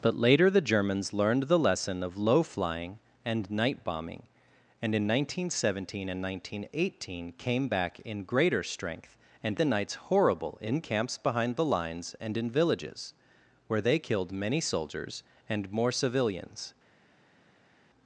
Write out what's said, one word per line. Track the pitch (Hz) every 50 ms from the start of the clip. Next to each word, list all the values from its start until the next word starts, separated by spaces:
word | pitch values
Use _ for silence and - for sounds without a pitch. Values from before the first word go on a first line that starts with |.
But | - 117 107
later | 110 117 120 139 147 180 190
the | 190 202
Germans | 156 110 110 104 98 101 98 98 95 - -
learned | 101 104 107 117 135 135
the | 139 175 175
lesson | 143 101 92 - - 101 92 92
of | 92 90 87
low | 101 104 107 123 165
flying | 165 - - 104 92 85 82 85 85 90 101 113 _ _ _ _ _
and | 120 113 113 98 92
night | 104 107 113 135 - - -
bombing, | 92 82 82 82 85 90 - - _ _ _ _ _ _ _ _ _ _ _
and | - 113 107
in | 107 104
nineteen | 104 110 135 147 - - 185 180 175
seventeen | - - - 107 92 98 95 - - 101 95 95
and | 92 92
nineteen | 92 95 95 92 - - 107 104 101 - -
eighteen | 147 180 196 - _ - - 90 87 87 87 85
came | - - 123 120 127 139
back | 120 107 95 90 85 - -
in | - 117 107 104 95
greater | - 120 127 160 180 139 95 80
strength | - - - 98 85 82 - - - - _ _ _ - - -
and | 110 104
the | - 165
nights | 147 113 101 101 - -
horrible | - - - 190 202 185 123 92 80 80 78 - -
in | - 107 120 160
camps | 165 - 113 104 117 127 -
behind | - - 143 117 120 113 123 120
the | 139 165
lines | 147 110 87 82 82 82 87 85 - - -
and | - 110 104
in | 113 113 117
villages, | 113 143 170 165 123 - 76 65 - - - - _ _ _ _ _ _ _ _ _ _ _
where | _ 110 107
they | 98 117 143
killed | 165 - - 117 98 92 87
many | 95 95 101 107 131 165
soldiers | - - - 85 78 73 - 76 - - - - _ _ _ _ _
and | - 110 107 98 95
more | 101 113 117 123
civilians. | 123 - - 127 117 135 127 110 95 85 - - - - - - _ _ _ _ _ _ _ _ _ _ _ _ _ _ _ _ _ _ _ _ _ _ _ _ _ _ _